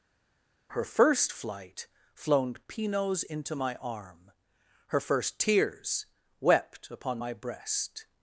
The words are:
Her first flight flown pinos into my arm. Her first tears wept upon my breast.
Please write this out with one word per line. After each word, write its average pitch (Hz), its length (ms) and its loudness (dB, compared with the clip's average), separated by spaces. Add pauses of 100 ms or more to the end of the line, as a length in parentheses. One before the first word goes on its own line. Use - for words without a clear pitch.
(720)
Her 113 140 -2
first - 480 4
flight 98 560 -10 (260)
flown 131 440 0 (100)
pinos 202 560 -2
into 151 320 -6
my 131 220 -4
arm. 95 560 -10 (560)
Her 143 120 2
first - 380 -2
tears - 640 0 (360)
wept - 500 2
upon 120 320 -4
my 120 160 -4
breast. - 720 -8 (160)